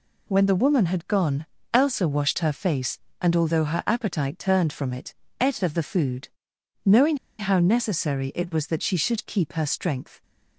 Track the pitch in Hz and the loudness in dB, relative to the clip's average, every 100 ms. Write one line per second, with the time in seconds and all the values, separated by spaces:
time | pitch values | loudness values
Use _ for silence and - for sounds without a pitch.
0 | _ _ _ 196 196 185 269 285 175 180 | _ _ _ 2 2 2 4 2 2 -2
1 | - 202 160 139 160 - - 247 277 - | 0 0 2 -2 -6 -20 0 2 2 0
2 | 165 143 143 - 160 143 180 139 127 - | 0 0 -2 -2 -4 -2 -2 -2 -4 -10
3 | - - 175 170 165 160 151 165 - 240 | -18 -2 0 2 2 0 0 -2 -2 -2
4 | - - 139 165 - 190 160 - 131 123 | -2 -2 -4 -2 0 2 2 -2 -4 -4
5 | - _ - _ 269 - 175 160 - 185 | -10 _ -20 _ -2 0 -2 -2 -2 -2
6 | 135 127 - _ _ _ _ _ 196 214 | -2 -4 -10 _ _ _ _ _ 4 6
7 | 302 294 _ - 196 190 175 240 - 175 | 4 0 _ -8 0 2 2 2 -2 -4
8 | 156 135 135 - 170 160 - 156 - 175 | -2 -2 -4 -4 -4 -4 -2 -4 -2 -2
9 | - 233 - 208 165 165 151 - 175 131 | -2 -4 -4 -4 -2 -2 -4 -4 -4 -4
10 | - - _ _ _ | -8 -20 _ _ _